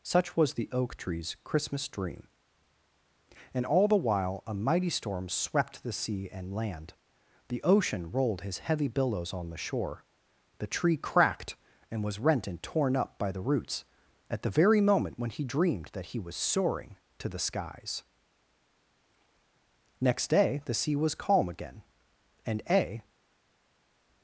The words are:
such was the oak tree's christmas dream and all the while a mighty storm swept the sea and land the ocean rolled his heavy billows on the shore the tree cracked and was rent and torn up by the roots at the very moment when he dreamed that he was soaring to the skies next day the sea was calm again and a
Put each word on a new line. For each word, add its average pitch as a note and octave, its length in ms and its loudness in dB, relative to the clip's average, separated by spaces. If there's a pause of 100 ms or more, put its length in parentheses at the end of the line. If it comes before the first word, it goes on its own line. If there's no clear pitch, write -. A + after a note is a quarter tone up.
such - 320 2
was D#3 180 4
the - 180 -4
oak B2+ 240 -2
tree's E2+ 480 -4
christmas - 440 -2
dream F2 400 -6 (1300)
and B2 120 0
all F#3 220 4
the G#3 80 4
while G2+ 520 0
a A2 60 -4
mighty D3 360 0
storm F#2 400 -4
swept - 540 -2
the A#2 100 -4
sea G2 380 -2
and F#2 240 -6
land F#2 400 -6 (540)
the B2 120 -4
ocean C3 500 4
rolled A#2 300 0
his G2+ 180 -6
heavy D3+ 280 0
billows A2 440 0
on F2 200 -6
the D#2+ 60 -8
shore F#2 460 -4 (540)
the - 100 -4
tree E3+ 300 2
cracked - 580 2 (360)
and G#2+ 120 -2
was G#2 140 -2
rent B2+ 300 2
and F2 160 -6
torn C3+ 320 0
up - 240 -2
by G2+ 120 0
the F#2 100 -4
roots B2+ 440 0 (440)
at - 120 -4
the A2 80 0
very G#3 320 6
moment F#3+ 380 2
when A#2 100 0
he - 140 -6
dreamed B2+ 500 0
that F#2+ 140 -6
he - 120 -6
was E2+ 160 -8
soaring - 600 0 (220)
to A2 100 -4
the F2+ 100 -4
skies - 640 -4 (2000)
next - 300 2
day C#3+ 360 2
the A#2+ 80 -2
sea D3 220 2
was D3+ 200 2
calm E3+ 320 2
again D#2+ 360 -10 (600)
and G#2+ 280 -2
a A2+ 320 0 (1200)